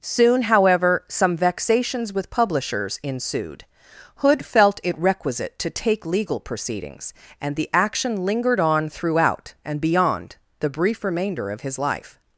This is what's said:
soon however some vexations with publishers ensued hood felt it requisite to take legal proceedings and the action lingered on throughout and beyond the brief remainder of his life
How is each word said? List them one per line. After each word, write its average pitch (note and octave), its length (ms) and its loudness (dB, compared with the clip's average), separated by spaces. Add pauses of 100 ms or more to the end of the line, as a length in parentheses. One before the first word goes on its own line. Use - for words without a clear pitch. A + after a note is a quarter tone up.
soon A#3+ 420 2
however F#3 640 4
some F3+ 300 0
vexations A3 720 0
with F#3+ 180 -6
publishers C3 720 -2
ensued B2 640 -6 (520)
hood C#4 280 2
felt G#3 380 4
it F3 140 -2
requisite D3+ 640 -2
to - 100 -4
take - 360 -2
legal E3+ 340 -2
proceedings F#2+ 760 -8 (260)
and C#3+ 160 -4
the D3+ 180 -2
action G3+ 520 0
lingered A#3 340 0
on D#3 300 2
throughout D#3+ 640 0 (100)
and D3+ 160 -6
beyond D#3+ 580 0 (220)
the D3+ 100 -2
brief F3+ 360 -2
remainder E3+ 460 -4
of G#2+ 120 -6
his C3+ 180 -8
life C3 400 -6 (180)